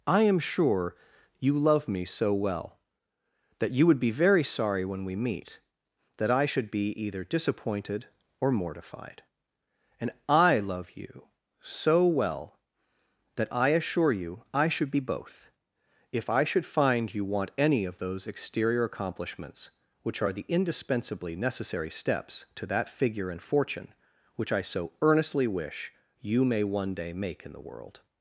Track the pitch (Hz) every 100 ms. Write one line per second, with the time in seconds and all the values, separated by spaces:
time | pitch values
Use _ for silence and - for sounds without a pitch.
0 | - 185 214 185 - - 151 95 87 -
1 | _ _ _ _ 131 147 151 151 127 95
2 | 87 - 107 101 101 85 - _ _ _
3 | _ _ _ _ _ _ 110 127 170 143
4 | 120 117 180 190 143 - 107 95 95 95
5 | 95 95 123 87 - - _ _ _ _
6 | _ - 107 127 143 139 107 104 101 -
7 | 107 95 90 165 156 - - 104 - 104
8 | - _ _ _ 135 117 85 76 - -
9 | - - _ _ _ _ _ _ _ _
10 | 120 - - 151 175 127 101 90 90 -
11 | 98 - _ _ _ _ - - 156 170
12 | 180 151 98 73 73 _ _ _ _ _
13 | _ _ _ - 110 123 131 160 156 175
14 | 160 104 85 95 _ 139 160 - 139 139
15 | 127 78 - - - _ _ _ _ _
16 | _ 117 - 117 147 185 - - 139 120
17 | 110 104 98 101 98 - 151 135 92 87
18 | 92 95 - - - - 110 120 117 -
19 | 95 87 87 - 82 - - _ _ _
20 | 117 - 101 98 - 170 175 - - 123
21 | - 95 87 85 127 - 110 92 80 -
22 | - 101 - - - - 92 98 - -
23 | 127 107 92 85 - 147 135 - - _
24 | _ _ _ - 110 104 92 95 85 _
25 | 156 156 156 143 123 90 76 - - _
26 | _ _ 104 117 127 110 104 101 98 90
27 | 85 87 98 78 - 71 - 60 - -
28 | _ _